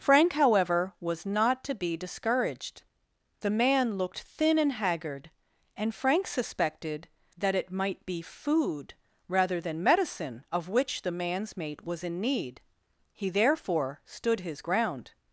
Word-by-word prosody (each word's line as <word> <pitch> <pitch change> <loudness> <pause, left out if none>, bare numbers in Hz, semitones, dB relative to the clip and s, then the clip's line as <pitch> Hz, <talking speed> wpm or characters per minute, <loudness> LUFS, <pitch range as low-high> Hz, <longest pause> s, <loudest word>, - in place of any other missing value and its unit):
Frank, 295 +6 +7
however, 190 - +4
was 170 +1 -4
not 225 +6 +2
to 275 - -3
be 175 -5 -2
discouraged. 225 +8 -2 0.6
The 205 - 0
man 240 -1 +3
looked 185 0 -3
thin 315 0 +2
and 300 -2 +4
haggard, 165 - -3 0.5
and 220 +2 -1
Frank 275 - +2
suspected 160 - -3 0.3
that 195 +2 +1
it 185 -1 -1
might 190 0 -2
be 175 -2 -5
food 290 - -1 0.3
rather 185 -1 +2
than 165 0 -5
medicine 160 - +2
of 175 0 -2
which 250 +7 0
the 180 - -2
man's 180 +5 -4
mate 150 -4 -7
was 170 -1 -5
in 175 0 -4
need. 220 - -2 0.5
He 195 -2 -4
therefore 185 - +2
stood 230 -1 -1
his 165 -6 -7
ground. 210 +7 -1
190 Hz, 145 wpm, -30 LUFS, 170-245 Hz, 0.6 s, Frank